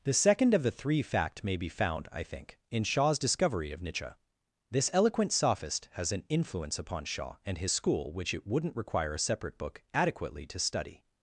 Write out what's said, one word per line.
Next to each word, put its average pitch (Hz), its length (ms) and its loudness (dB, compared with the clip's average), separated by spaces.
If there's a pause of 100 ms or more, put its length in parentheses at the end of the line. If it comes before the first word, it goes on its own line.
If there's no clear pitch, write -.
The 139 100 0
second 214 420 6
of 160 80 4
the 117 80 4
three 147 320 0
fact - 400 0
may 95 140 0
be 87 120 -2
found, 80 420 0
I 85 120 -6
think, - 340 -12 (140)
in 113 120 0
Shaw's 143 360 2
discovery 113 520 0
of 76 120 -8
Nietzsche. 76 240 -4 (640)
This 135 220 2
eloquent 214 380 4
sophist - 600 0
has 87 200 -4
an 92 160 -2
influence 92 520 -2
upon 80 260 -6
Shaw - 300 -6 (100)
and 92 140 -4
his 90 120 -2
school 78 440 0
which 87 200 -4
it - 140 -8
wouldn't 151 300 -2
require 80 360 -2
a 76 60 -4
separate - 380 -2
book - 260 -10 (100)
adequately 85 540 -2
to - 100 -12
study. - 460 -4 (200)